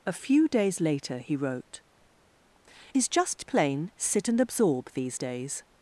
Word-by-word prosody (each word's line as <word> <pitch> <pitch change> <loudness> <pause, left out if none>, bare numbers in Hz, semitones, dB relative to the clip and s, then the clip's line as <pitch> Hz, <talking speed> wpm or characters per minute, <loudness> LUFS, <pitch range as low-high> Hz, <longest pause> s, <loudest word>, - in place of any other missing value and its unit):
A 190 - -3
few 285 - +4
days 205 - +1
later 140 -5 -1
he 130 +5 -4
wrote: 135 -3 -6 1.1
"Is 255 -4 +4
just 355 +1 0
plain 155 - 0
sit 210 +2 +1
and 235 +1 +2
absorb 215 - +2
these 130 -3 -5
days. 130 +1 -6
155 Hz, 145 wpm, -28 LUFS, -, 1.1 s, few